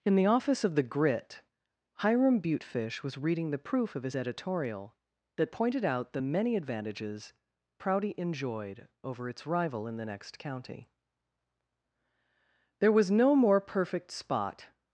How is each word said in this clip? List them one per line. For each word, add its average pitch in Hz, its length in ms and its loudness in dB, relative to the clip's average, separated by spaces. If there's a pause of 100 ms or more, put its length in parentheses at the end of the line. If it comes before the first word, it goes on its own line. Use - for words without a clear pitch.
In 196 120 4
the 190 100 6
office 247 380 2
of 180 100 0
the 147 80 4
Grit, 135 600 0 (560)
Hiram 240 440 4
Butefish 127 600 -4
was 139 160 -6
reading 160 320 -2
the 143 80 -2
proof 240 360 -2
of 135 60 -4
his 131 160 -6
editorial 123 800 -4 (400)
that 160 160 0
pointed 247 340 0
out 127 300 0
the 135 80 -2
many 190 380 0
advantages 107 760 -6 (460)
Prouty 196 380 0
enjoyed 127 720 -6 (160)
over 123 240 -6
its - 180 -12
rival 147 400 -2
in 117 80 -8
the 113 100 -6
next 104 320 -10
county. 127 520 -10 (1900)
There 208 100 6
was 208 180 6
no 247 280 6
more 196 240 6
perfect - 500 -4
spot - 560 -4 (260)